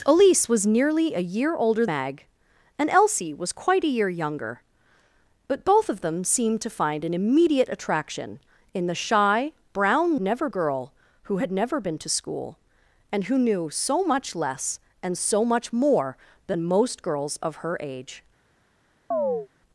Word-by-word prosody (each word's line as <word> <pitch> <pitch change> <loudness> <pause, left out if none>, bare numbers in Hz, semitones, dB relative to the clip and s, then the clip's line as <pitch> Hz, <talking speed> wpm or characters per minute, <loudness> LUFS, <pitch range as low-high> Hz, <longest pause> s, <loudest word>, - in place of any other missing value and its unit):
Elise 345 0 +7
was 230 -3 +3
nearly 300 +9 +3
a - - -2
year 225 - -1
older 230 -4 +2
Mag, 135 -6 -4 0.5
and 295 +2 +1
Elsie 365 - +4
was 175 +4 -4
quite 370 0 +1
a 310 -4 +1
year 215 -4 +1
younger, 150 -5 -6 0.9
but 270 +4 -4
both 420 +4 +5
of 205 - -3
them 170 0 -4
seemed 225 +2 +2
to 230 - -5
find 150 -7 -2
an 165 +1 -3
immediate 260 - +4
attraction - - -5 0.3
in 185 -4 -3
the 175 - -3
shy, 210 - +2 0.2
brown 290 - +3
never 230 +11 -1
girl 140 - -3 0.3
who 200 - -3
had 185 - -3
never 230 +10 -1
been 175 - -5
to - - -11
school - - -3 0.5
and 200 -2 -2
who 265 +5 +1
knew 205 -10 +1
so 285 - +1
much 270 - -1
less 140 -5 -3 0.2
and 180 -1 -4
so 210 +5 +2
much 235 0 0
more 235 - +1 0.3
than 180 -4 -3
most 195 +8 +1
girls 145 0 -4
of 160 -3 -6
her 170 +2 -5
age. 130 -3 -12
205 Hz, 160 wpm, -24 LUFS, 170-270 Hz, 0.9 s, Elise